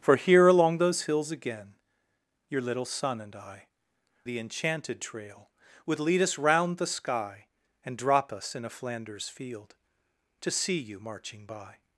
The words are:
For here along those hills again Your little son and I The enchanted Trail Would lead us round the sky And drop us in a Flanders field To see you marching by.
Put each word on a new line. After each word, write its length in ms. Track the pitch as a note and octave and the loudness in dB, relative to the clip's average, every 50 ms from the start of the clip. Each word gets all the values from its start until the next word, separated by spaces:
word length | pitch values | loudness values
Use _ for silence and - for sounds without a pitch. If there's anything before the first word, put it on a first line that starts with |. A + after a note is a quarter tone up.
For 140 | - - C#3 | 8 6 4
here 320 | B2+ - F#3 F3+ F3+ F3+ | 6 8 8 8 10 10
along 320 | F3+ F#3 F3+ E3 E3 E3 E3 | 10 8 8 6 4 4 2
those 240 | F3 F3+ F3 - - | 2 2 0 -2 -2
hills 280 | - D3+ D3+ D3+ D3 | 0 0 0 0 -4
again 440 | D#3+ C3 - B2 A2+ G#2+ G2+ G2+ G#2 _ _ _ _ _ _ _ _ _ _ _ _ _ _ _ | -8 -8 -6 -8 -8 -8 -12 -18 -20 _ _ _ _ _ _ _ _ _ _ _ _ _ _ _
Your 100 | D3 C3+ | -4 -4
little 240 | B2 B2 A#2+ B2+ B2+ | -2 -2 -2 -4 -4
son 360 | - - - - C3+ B2 A2 | -6 -6 -4 -4 -4 -4 -4
and 140 | G#2+ G#2 G2+ | -10 -14 -16
I 320 | G2+ F#2+ G2 F#2+ G#2 - _ _ _ _ _ _ _ _ _ _ _ _ | -16 -16 -16 -18 -20 -20 _ _ _ _ _ _ _ _ _ _ _ _
The 120 | B2 A#2+ | -8 -6
enchanted 640 | A#2 A2+ A2 - - - D#3+ D#3+ D#3 - - A#2 G2+ | -6 -8 -8 -8 -4 -2 -2 -2 -2 -6 -10 -10 -8
Trail 500 | - - - A2 G#2 G#2 G2+ - - _ _ _ _ _ - - _ | -10 -12 -12 -14 -14 -14 -18 -20 -20 _ _ _ _ _ -20 -14 _
Would 140 | - D#3 D3 | -4 -4 -2
lead 200 | D3+ D#3+ F3+ F3+ | 0 0 2 2
us 160 | F#3+ F3+ - | 2 0 0
round 400 | - C#3 D3+ D#3 E3 F3 F3 F3 | 0 2 4 4 4 2 0 -2
the 100 | F3 F3+ | -4 -4
sky 600 | E3 - - - - B2+ A#2 G#2 G2+ G2+ G#2 - _ _ _ _ _ _ _ _ | -6 -6 -8 -6 -4 -4 -4 -4 -6 -12 -18 -20 _ _ _ _ _ _ _ _
And 120 | C3+ B2+ | -12 -10
drop 360 | A2+ A#2+ C3+ C#3 C#3 C3+ - | -4 0 2 2 2 2 -2
us 240 | A2 G2 - - - | -12 -12 -12 -12 -10
in 80 | C3 A2+ | -10 -10
a 40 | A2 | -10
Flanders 600 | - - B2+ B2 A#2+ A#2 A2 A2 G#2 G2 - - | -12 -10 -8 -8 -8 -8 -10 -12 -12 -12 -14 -14
field 480 | - - C3+ B2+ A#2+ G#2 G#2 _ - _ _ _ _ _ _ _ _ _ _ _ _ _ | -12 -14 -12 -12 -12 -14 -14 _ -20 _ _ _ _ _ _ _ _ _ _ _ _ _
To 100 | - F3 | -6 -4
see 260 | - - - - F#3 | -4 -2 -2 -2 -2
you 220 | E3 B2 G#2 G#2 F#2+ | -4 -4 -8 -14 -14
marching 480 | G#2+ A2 G#2+ F#2+ _ - - G#2 G#2 | -12 -12 -12 -12 _ -16 -16 -16 -16
by. 300 | G2+ G#2+ G#2+ G2 F#2 - _ _ _ _ | -16 -16 -16 -16 -18 -20 _ _ _ _